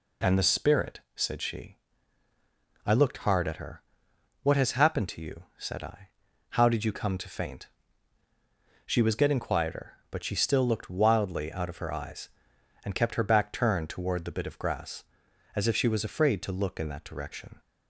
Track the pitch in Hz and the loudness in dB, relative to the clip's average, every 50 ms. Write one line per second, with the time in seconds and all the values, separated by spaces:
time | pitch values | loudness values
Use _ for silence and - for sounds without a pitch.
0 | _ _ _ _ - 98 92 95 92 - - - - 147 151 120 - - - - | _ _ _ _ 2 4 4 4 4 2 0 2 2 4 4 4 2 -4 -8 -16
1 | _ _ _ - - - 76 73 - - - - - - 95 _ _ _ _ _ | _ _ _ -6 -4 -4 -4 -6 -6 -8 -8 -10 -12 -12 -18 _ _ _ _ _
2 | _ _ _ _ _ _ _ _ _ _ _ _ _ _ _ _ _ 104 107 123 | _ _ _ _ _ _ _ _ _ _ _ _ _ _ _ _ _ 2 4 4
3 | 143 127 - - - 107 98 90 82 85 78 - 73 - - - _ _ _ _ | 4 2 2 -2 0 2 2 2 2 -2 -4 -6 -10 -10 -12 -14 _ _ _ _
4 | _ _ _ _ _ _ _ _ _ 139 143 139 131 - - 127 143 160 - - | _ _ _ _ _ _ _ _ _ 2 4 4 2 0 2 2 2 4 4 0
5 | 101 85 - - 80 78 80 85 - _ _ _ - - 80 - - 76 - - | -4 -4 -6 -8 -8 -10 -10 -12 -16 _ _ _ -10 -8 -8 -8 -8 -10 -12 -14
6 | 95 _ _ _ _ _ _ _ _ _ - - 120 120 117 110 107 110 101 - | -20 _ _ _ _ _ _ _ _ _ 2 4 4 4 4 2 0 -2 -2 -2
7 | - 101 95 90 - - - - 90 71 67 78 - _ _ _ _ _ _ _ | -2 -2 -2 -2 -6 -10 -8 -6 -6 -6 -8 -12 -16 _ _ _ _ _ _ _
8 | _ _ _ _ _ _ _ _ _ _ _ _ _ _ _ _ _ - - 123 | _ _ _ _ _ _ _ _ _ _ _ _ _ _ _ _ _ -2 2 2
9 | 110 110 110 - 151 143 147 123 - - 101 85 82 80 78 - - - - _ | 4 2 4 4 2 2 2 0 0 0 0 2 2 0 -4 -8 -12 -14 -18 _
10 | _ _ - 90 - - 104 - - - 139 131 131 120 113 - - - 90 92 | _ _ -8 -8 -6 -4 -4 -4 0 2 2 2 4 2 0 -2 -2 -8 0 4
11 | 107 110 117 113 104 92 87 78 76 78 - 92 90 - - - 90 80 78 76 | 4 6 6 4 2 0 -2 -4 -4 -4 -4 -4 -6 -6 -4 -6 -6 -4 -4 -6
12 | 71 69 71 - - - _ _ _ _ _ _ _ _ _ _ - 107 95 - | -6 -8 -10 -14 -16 -16 _ _ _ _ _ _ _ _ _ _ -8 -6 0 0
13 | 117 113 - - 107 101 113 107 104 - - - 123 113 101 87 80 78 - - | 0 0 2 -2 2 4 4 4 4 2 -2 0 2 2 2 2 0 -4 -6 -4
14 | 90 92 90 90 85 87 85 92 85 80 - _ - 85 73 65 - - - - | -2 0 -2 -2 -2 -4 -4 -4 -6 -6 -8 _ -4 -4 -2 -4 -6 -12 -14 -14
15 | - _ _ _ _ _ _ _ _ _ - 107 101 117 107 - - 117 110 104 | -16 _ _ _ _ _ _ _ _ _ -4 0 0 0 0 2 2 2 2 0
16 | - 104 - - 156 143 107 90 - - 92 95 101 90 _ - 80 76 73 71 | -2 -6 0 2 2 2 2 0 -2 -4 -2 0 -2 -2 _ -4 -6 -4 -6 -8
17 | _ - 80 73 71 71 - - - - - - _ _ _ _ _ | _ -10 -8 -8 -8 -8 -10 -12 -14 -14 -18 -20 _ _ _ _ _